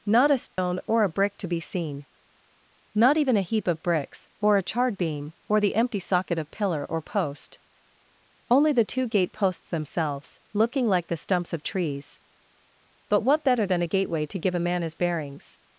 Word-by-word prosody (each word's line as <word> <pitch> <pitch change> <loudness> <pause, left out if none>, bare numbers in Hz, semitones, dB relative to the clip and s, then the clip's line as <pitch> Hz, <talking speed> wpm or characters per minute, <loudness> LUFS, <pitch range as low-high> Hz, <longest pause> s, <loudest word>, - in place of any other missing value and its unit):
Not 240 +8 +5
a 275 - +4
stone 180 -4 -2
or 225 -1 +3
a 200 - +2
brick 200 +4 0
to 190 - -3
be 170 -1 -1
seen; 150 -5 -4 0.9
not 250 +8 +6
even 265 -7 +3
a 195 -3 0
heap 215 +1 -1
of 165 -3 0
bricks, 165 -5 -2
or 210 -1 +5
a 195 - +1
charred 245 +1 0
beam, 155 -4 -3
or 215 0 +4
the 205 -2 +1
empty 230 -1 +1
socket 180 -2 0
of 155 -1 -6
pillar 180 -8 -2
or 165 +1 -4
post; 160 -9 -3 0.9
only 290 +5 +5
the 230 -5 +2
two 260 0 0
gate 205 -5 +1
posts 190 -4 -1
themselves, 155 -3 -3
looking 235 +4 +2
like 180 -4 +2
the 170 - -3
stumps 175 0 -1
of 165 - -3
trees. 150 -6 -4 0.9
But 205 -1 +4
what 290 +6 +3
better 250 -6 +3
than 180 -2 +1
a - - +2
gateway 165 -3 0
to 190 - -4
give 180 +1 0
a 175 0 0
man 175 0 0
his 165 0 -5
bearings? 160 -6 -3
185 Hz, 195 wpm, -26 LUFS, 165-220 Hz, 0.9 s, not